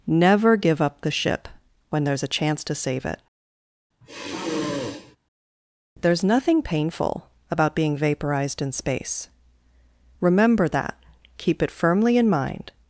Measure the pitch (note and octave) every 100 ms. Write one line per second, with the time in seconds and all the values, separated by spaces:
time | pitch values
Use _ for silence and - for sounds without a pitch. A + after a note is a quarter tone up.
0 | - D#3+ F3 G#3 A3+ A3+ E3+ D3+ D3 -
1 | D#3 - - - - - _ _ _ D3+
2 | C#3+ C#3 C3 - D3+ D3+ - D3+ D3 C3
3 | - - _ _ _ _ _ _ _ _
4 | - - - - E4 D#4+ D#4 C#4+ C4 C#4+
5 | - _ _ _ _ _ _ _ _ -
6 | E3+ E3+ F#3+ A#3+ E4+ E4 - D3+ D#3 -
7 | - - - _ _ E3+ D3+ E3 D#3 D3
8 | D3+ D3 C#3+ C#3+ C#3 - C#3 - - C3
9 | - - - _ _ _ _ _ _ _
10 | _ _ F3+ F3+ A3+ A3 D#3+ C#3+ - -
11 | - _ _ - - D#3 D#3+ - E3+ F#3
12 | A#3 A#3+ A3+ D#3 B2+ - - _